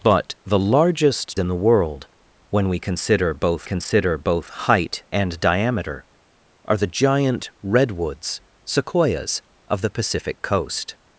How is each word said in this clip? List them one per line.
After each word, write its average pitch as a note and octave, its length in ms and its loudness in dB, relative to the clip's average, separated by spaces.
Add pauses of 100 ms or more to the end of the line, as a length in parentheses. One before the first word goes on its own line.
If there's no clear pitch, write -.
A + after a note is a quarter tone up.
But G2+ 300 4 (120)
the G2 140 2
largest D3 800 2
in F2+ 100 0
the F2+ 160 -2
world, E2+ 440 2 (400)
when G2 220 2
we F2 80 0
consider F2+ 560 0
both E2+ 320 -2
consider F#2 560 0
both E2+ 320 -2
height - 640 0
and F2+ 280 -2
diameter, F2+ 680 -2 (600)
are G#2+ 120 0
the F#2+ 140 -2
giant C3+ 600 0 (120)
"redwoods" G2 800 -2 (240)
(Sequoias) C3+ 760 -2 (260)
of F#2+ 120 -2
the G#2+ 100 -2
Pacific - 500 -6
coast. - 560 -4 (220)